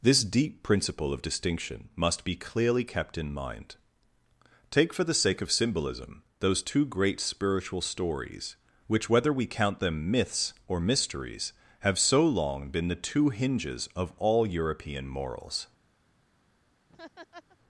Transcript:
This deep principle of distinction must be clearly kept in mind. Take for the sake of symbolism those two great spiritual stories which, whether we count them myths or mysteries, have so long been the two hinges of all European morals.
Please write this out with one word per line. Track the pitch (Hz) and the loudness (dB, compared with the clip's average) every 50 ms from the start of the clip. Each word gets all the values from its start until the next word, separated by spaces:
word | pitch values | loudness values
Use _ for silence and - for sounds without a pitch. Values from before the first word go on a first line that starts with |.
| - | 8
This | 120 139 135 120 | 8 6 6 4
deep | 92 87 120 151 - - - - | 4 4 2 2 2 -2 -10 2
principle | - 104 95 - - 76 - 78 71 69 | 2 4 4 4 -2 -4 -2 -2 -2 -2
of | 65 | -2
distinction | - 82 - - - 92 85 80 - - 64 57 - - _ | -4 -6 -6 -2 -2 -2 -2 -2 -4 -8 -10 -12 -12 -14 _
must | - 82 85 - - - | 0 0 0 0 0 -2
be | 92 87 | -4 -4
clearly | - - - - 113 117 120 117 123 120 | -4 -8 -6 -2 0 2 2 2 0 -2
kept | - - 87 78 - - 82 | -2 -2 -4 -4 -4 -6 -6
in | 78 73 | -6 -6
mind. | 71 69 67 64 57 52 - - - _ _ _ _ _ _ _ _ _ _ _ _ _ _ _ _ _ _ _ | -6 -6 -6 -8 -8 -12 -14 -18 -20 _ _ _ _ _ _ _ _ _ _ _ _ _ _ _ _ _ _ _
Take | - 139 160 165 - | 4 4 4 4 2
for | - 175 | -2 -2
the | 165 156 | 0 2
sake | - - 98 92 - 104 | 2 2 2 2 0 -2
of | - | -2
symbolism | - - 117 120 101 85 73 67 62 60 58 57 55 - _ _ _ _ | 0 0 2 0 0 -2 -2 -4 -6 -8 -12 -16 -18 -20 _ _ _ _
those | - 95 95 - - | 0 2 2 2 -2
two | - - 143 147 | 0 0 0 0
great | 135 107 92 98 98 - - | 2 0 2 2 2 2 0
spiritual | - - - _ 98 98 98 95 90 - 98 90 | -6 -6 -4 _ -2 0 0 -2 -2 -4 -6 -4
stories | - - - - 92 85 78 67 62 62 - - - - - _ _ _ _ _ _ | -4 -6 -4 -4 -2 -2 -2 -4 -6 -10 -10 -12 -12 -14 -14 _ _ _ _ _ _
which, | - 110 107 - - | 0 0 0 4 4
whether | 113 117 120 151 | 4 4 6 4
we | 143 131 117 | 0 0 -2
count | - - - 107 101 98 - | -4 0 0 0 0 2 0
them | 101 87 80 78 76 87 | -2 -2 0 0 0 2
myths | 117 127 95 - - - - - - - _ | 2 2 2 0 -2 -4 -4 -4 -6 -14 _
or | - 92 87 | -4 -2 0
mysteries, | 85 101 131 - - - - 69 64 60 57 50 - - - _ _ _ _ _ | 2 2 2 0 0 -2 -6 -8 -8 -10 -8 -8 -10 -10 -10 _ _ _ _ _
have | - 101 95 - | 0 0 2 4
so | - - 131 139 165 | 2 4 6 6 6
long | 165 127 90 76 71 69 69 71 69 | 4 4 2 0 0 -2 -4 -8 -4
been | 65 85 85 | -2 -2 0
the | 87 87 | 0 -2
two | - - - - 147 147 147 | -2 -6 0 2 4 4 4
hinges | 117 98 127 135 135 110 82 71 64 60 - - _ | 2 0 -2 0 0 -2 -2 -4 -6 -6 -8 -8 _
of | 90 92 80 - | -6 -6 -6 -6
all | - - 107 110 117 113 | -2 2 4 4 4 4
European | 104 87 82 80 80 76 - - 78 71 67 67 | 2 0 0 0 -2 -2 -4 -8 -10 -8 -8 -8
morals. | 67 65 69 67 64 58 - - - - - - _ _ _ _ _ _ _ _ _ _ _ _ _ _ _ _ _ _ _ _ _ _ _ _ _ - - 330 320 _ 349 320 _ - 339 _ _ 370 _ _ | -8 -6 -6 -6 -6 -8 -10 -10 -8 -8 -8 -8 _ _ _ _ _ _ _ _ _ _ _ _ _ _ _ _ _ _ _ _ _ _ _ _ _ -20 -18 -18 -18 _ -20 -20 _ -20 -20 _ _ _ _ _